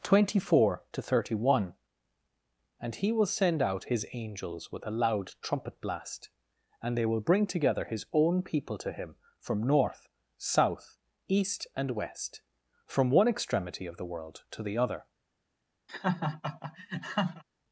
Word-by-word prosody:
Twenty 200 -2 +4
four 115 -10 +6
to - - -3
thirty 115 +5 +1
one 100 -9 +3 1.1
And 115 -1 -5
He 205 +4 +1
will 220 -2 +4
send 175 -6 +2
out 95 -5 0
His 120 -4 0
angels 100 -8 -7
with - - -8
a 110 - -3
loud 110 -4 0
trumpet - - -4
blast, - - -6 0.5
and 120 +1 -2
they 115 - +2
will 110 0 +2
bring 190 - +4
together 175 -6 +1
His 110 -2 -5
own 165 +4 +5
People 155 -5 -3
to - - -5
Him - - -9 0.2
from 110 +4 -2
north, 145 -2 +3 0.3
south, - - +1 0.3
east 200 0 +1
and 135 -1 -1
west 110 - -5 0.4
from 130 -2 +2
one 205 - +8
extremity 95 - -1
of 85 0 -9
the 90 - -6
world 80 -2 -9
to 110 - -7
the 105 +2 -3
other. 125 0 0
120 Hz, 140 wpm, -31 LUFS, -, 1.1 s, one